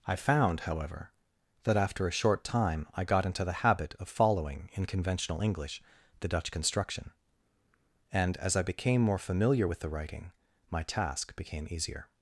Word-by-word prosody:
I 95 - +1
found, 130 - +4
however, 80 -2 -6 0.5
that 110 -1 +4
after 100 -2 +1
a - - -2
short 105 +2 +3
time 80 -10 0
I 95 - -1
got 95 +1 +3
into 95 0 -2
the 90 -1 -4
habit - - +3
of - - -10
following 90 -11 +2
in 95 - -2
conventional 90 -1 -2
English 95 -9 -2 0.4
the - - -2
Dutch - - -2
construction; - - -1 1.0
and, 90 -1 +1
as 95 0 +1
I 95 - +4
became 120 +7 +2
more 100 -4 +4
familiar 110 +5 +3
with 85 0 -3
the 80 - -5
writing, 75 +3 -8 0.4
my 80 -1 -3
task - - -3
became 75 +1 -8
easier. 85 -2 -5
95 Hz, 165 wpm, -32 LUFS, 85-100 Hz, 1.0 s, found